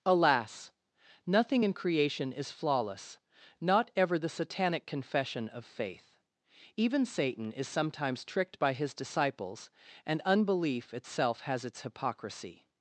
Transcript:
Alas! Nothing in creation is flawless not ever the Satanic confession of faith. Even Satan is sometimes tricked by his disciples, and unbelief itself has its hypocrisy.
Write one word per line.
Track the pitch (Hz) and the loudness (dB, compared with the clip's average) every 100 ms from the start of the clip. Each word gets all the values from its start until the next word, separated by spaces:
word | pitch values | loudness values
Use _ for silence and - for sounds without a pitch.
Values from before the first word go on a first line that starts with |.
Alas! | 190 180 160 127 110 - - _ _ _ - - | 6 6 8 6 2 -12 -18 _ _ _ -20 -10
Nothing | - 196 240 262 | 2 2 4 2
in | 214 | 2
creation | 185 180 160 147 - 135 | 0 0 2 2 0 -4
is | 127 139 | -4 -10
flawless | - 156 131 107 98 - - _ _ - _ | -4 0 0 0 -8 -14 -20 _ _ -20 _
not | 170 202 - - | 2 2 2 0
ever | 185 170 | 2 2
the | 160 | -2
Satanic | - 160 - 185 165 - | -4 -6 0 0 0 -4
confession | 143 127 147 131 127 110 | -6 -2 -2 -2 -4 -6
of | 120 | -8
faith. | 110 - 104 87 _ _ _ _ _ - - - | -14 -6 -6 -6 _ _ _ _ _ -20 -12 -2
Even | 233 277 | 0 2
Satan | 240 - 135 110 110 | 0 0 -2 -2 -8
is | 127 139 | -6 -4
sometimes | 165 156 - 139 127 | -2 -2 -2 -4 -4
tricked | - 196 185 - | -4 -4 -4 0
by | 143 | 0
his | 127 143 | 2 -4
disciples, | - 135 165 143 - 95 107 - _ - - | -4 -6 0 0 -2 -10 -10 -16 _ -20 -14
and | - 156 | -4 -2
unbelief | 190 196 202 185 165 123 - | 2 2 4 2 0 -2 -6
itself | 120 - - 127 113 | -12 -8 0 0 0
has | - 127 | -4 -4
its | 123 - | -4 -10
hypocrisy. | 120 - 131 113 107 - 95 85 _ _ | -12 -4 -6 -4 -10 -10 -14 -16 _ _